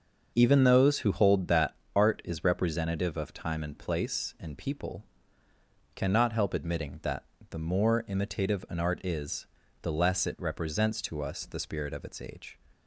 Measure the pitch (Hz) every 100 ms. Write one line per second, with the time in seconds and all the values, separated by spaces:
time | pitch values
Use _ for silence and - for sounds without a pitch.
0 | _ _ _ - 120 139 131 127 139 143
1 | 120 - 98 98 87 82 78 _ _ 101
2 | 107 - - 82 90 87 90 80 80 80
3 | 87 80 76 - 82 80 76 73 - 87
4 | 113 - - - 80 - - 143 - -
5 | - _ _ _ _ _ _ _ _ -
6 | 98 104 120 113 104 80 80 82 76 78
7 | 76 69 _ _ - 80 80 95 110 113
8 | 110 98 101 - 95 101 - 85 85 87
9 | 92 80 73 - - _ _ _ 85 78
10 | 90 92 90 - 85 - 82 80 110 107
11 | - 76 71 - - 80 - 76 73 73
12 | - - - - - - _ _